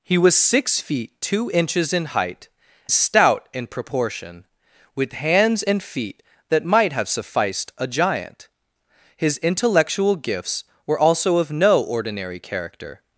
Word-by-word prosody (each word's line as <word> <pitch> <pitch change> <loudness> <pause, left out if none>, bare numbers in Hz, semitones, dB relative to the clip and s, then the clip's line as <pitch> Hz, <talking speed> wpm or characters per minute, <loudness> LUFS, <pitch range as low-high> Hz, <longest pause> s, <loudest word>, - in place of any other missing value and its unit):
He 180 - +1
was 180 -1 +6
six 255 +4 +4
feet 125 -7 -6
two 215 +4 -2
inches 170 -1 0
in 175 -2 0
height, 90 - -4 0.4
stout - - +4
in 125 -2 -7
proportion, 115 -10 -6 0.5
with 135 -2 -3
hands 190 - +2
and 200 -1 -1
feet 110 - -8 0.3
that 160 0 +1
might 205 -1 +3
have 130 - -3
sufficed - - -3
a - - -4
giant. - - -3 0.7
His 150 -2 0
intellectual 195 +1 +2
gifts 155 - -5 0.2
were 155 - -1
also 165 +3 +3
of 165 -3 0
no 185 +7 +4
ordinary 105 -6 -6
character. - - -10
160 Hz, 135 wpm, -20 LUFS, 125-185 Hz, 0.7 s, was